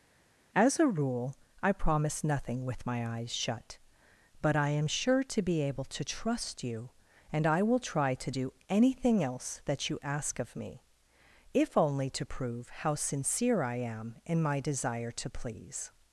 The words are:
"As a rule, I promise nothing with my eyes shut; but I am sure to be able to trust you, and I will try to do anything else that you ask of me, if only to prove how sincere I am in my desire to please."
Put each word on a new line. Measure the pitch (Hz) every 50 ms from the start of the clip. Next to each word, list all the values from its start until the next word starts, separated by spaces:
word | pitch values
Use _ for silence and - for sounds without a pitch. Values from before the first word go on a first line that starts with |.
| _ _ _ _ _ _ _ _ _ _ _
"As | 180 220 277 - -
a | 330
rule, | 277 202 151 143 131 123 120 123 135 139 - - _ _ -
I | - 190
promise | 196 - - 165 156 151 151 151 - -
nothing | - 151 147 131 - - 120 131 127
with | 127 117 - -
my | 123 123 120 117
eyes | 117 117 117 117 120
shut; | - - - - 117 110 - _ - - - - _ _ _ _ - _ _ _ _ -
but | - 156 151
I | 151 147 143
am | 147 151 151
sure | 151 - - - 254 254 262
to | 262 - - 226
be | 180 185 170 156
able | 143 139 127 139 135
to | - - - 147
trust | - - - - 220 233 233 - - - -
you, | - 123 113 110 120 131 _ _ _ _ _ - _ -
and | - 156 156
I | 165 156 175
will | 202 220 247 254
try | - - - 156 143 135 131
to | - - -
do | 127 131 127 131 _ _ _ _
anything | 175 208 240 262 254 - - 247 226 202 151
else | 127 127 127 - - - - -
that | - 143 - - -
you | 156 - -
ask | 143 143 147 143 - - -
of | 123 - -
me, | - 107 - - - _ _ _ _ _ _ _ _ - _ - _ _ -
if | - 247 311 - -
only | 214 170 147 139 139 135 135
to | - - 139
prove | _ - - 135 120 117 120 120 -
how | - - - 160 147
sincere | 143 - - 156 139 135 - - - 240 247 240 185
I | 135 123 120
am | 123 123 117 113 110 110 117 113 - _
in | - 170 165
my | 160 151 143 139
desire | 131 151 143 131 - 131 117 117 117 117
to | - - - 131
please." | - - - 127 107 95 95 - - - - - _ _ _ _